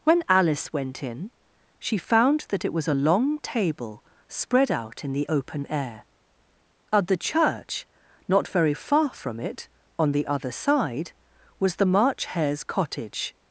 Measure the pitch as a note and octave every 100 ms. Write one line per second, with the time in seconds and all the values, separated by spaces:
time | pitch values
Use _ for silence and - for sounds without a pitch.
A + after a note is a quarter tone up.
0 | - E4+ - F#3+ E3+ D3 - C#3+ C3+ C3
1 | C3 A#2 G3+ _ _ _ _ _ - G#3
2 | - A3+ B3+ D4+ - F3+ - D#3+ D3+ C#3
3 | D3 G3 C4+ D4+ - A#3+ F#3 D3 A2+ G#2+
4 | _ _ _ - - B3+ C4+ C#3+ A2+ -
5 | C#3 C#3 D3 D3+ - D3 C#3 D3+ C3 A2
6 | _ _ _ _ _ _ _ _ _ G#3+
7 | F3 F#3 - D#4+ D#4 A2+ - - - _
8 | _ _ - F#3+ - F#3 D#3 D3 - D4
9 | D4+ - B2+ A2+ D3+ B3+ - _ _ -
10 | D3+ C#3+ D3 C#3+ B2+ - - D4 D#3 A#2+
11 | E3+ _ _ _ _ _ F#3+ - F#3+ F#3+
12 | B3+ - - F3+ D3 D3 - - E3+ -
13 | A2 - - _ _